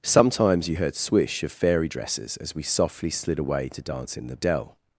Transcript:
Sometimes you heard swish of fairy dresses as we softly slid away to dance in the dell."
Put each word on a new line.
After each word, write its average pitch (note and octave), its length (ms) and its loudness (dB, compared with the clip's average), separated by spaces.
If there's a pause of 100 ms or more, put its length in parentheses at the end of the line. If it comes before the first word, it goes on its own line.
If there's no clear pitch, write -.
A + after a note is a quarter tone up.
Sometimes G#2 640 4
you D#2+ 100 0
heard D2+ 200 -2
swish - 480 0
of - 80 -6
fairy E2+ 360 2
dresses - 500 -8
as - 180 -10
we D#2 60 -6
softly - 480 -2
slid D#2 280 -2
away C#2 300 -2
to - 140 -12
dance C2 340 -8
in B1 120 -10
the B1+ 80 -10
dell." D#2+ 420 -2 (200)